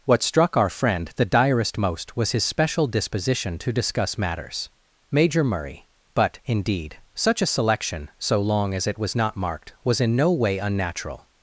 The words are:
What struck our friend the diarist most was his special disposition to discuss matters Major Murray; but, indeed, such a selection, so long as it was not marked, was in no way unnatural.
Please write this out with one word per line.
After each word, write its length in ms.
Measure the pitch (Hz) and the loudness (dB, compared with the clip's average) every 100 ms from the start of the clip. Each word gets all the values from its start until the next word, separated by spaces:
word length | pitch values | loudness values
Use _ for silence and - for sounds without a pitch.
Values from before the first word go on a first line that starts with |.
What 180 | - 120 | 4 4
struck 340 | - - 170 127 | 4 2 4 4
our 120 | 98 | 2
friend 420 | - 123 92 85 | 2 0 0 -4
the 100 | - | -2
diarist 540 | 107 117 135 123 107 - | 2 4 4 2 0 0
most 380 | 98 82 - - | -2 -2 -6 -4
was 160 | 113 | -2
his 120 | 117 | 0
special 440 | - - 156 - 143 | -2 0 0 0 0
disposition 720 | 107 - 104 107 127 - 82 | 0 -2 -4 -2 -2 -2 -4
to 120 | - | -2
discuss 460 | 120 - - 98 - | -2 -2 -2 -2 -2
matters 520 | 92 85 - - - _ _ _ _ | -2 -2 -8 -10 -12 _ _ _ _
Major 320 | 143 165 160 | 2 2 2
Murray; 420 | 135 90 71 - _ _ _ | 0 -2 -6 -12 _ _ _
but, 260 | - 101 - - | 0 0 0 -2
indeed, 520 | 113 98 95 76 - - | -2 0 -2 -4 -14 -18
such 280 | - 220 233 | -2 0 0
a 60 | 180 | 0
selection, 640 | - 110 107 - 78 76 _ | 0 0 0 -2 -8 -10 _
so 220 | - 107 | 0 0
long 340 | 104 107 101 | 2 2 0
as 120 | 95 104 | -2 -4
it 120 | 104 | -4
was 160 | 104 | -2
not 220 | 117 110 98 | 0 -2 -2
marked, 380 | 92 82 - - | -4 -6 -12 -6
was 160 | 127 120 | -2 2
in 160 | 117 120 | 2 2
no 140 | 165 | 2
way 280 | 165 110 95 | 2 2 0
unnatural. 720 | 104 101 90 - 80 65 _ _ | 0 -2 -2 -6 -10 -12 _ _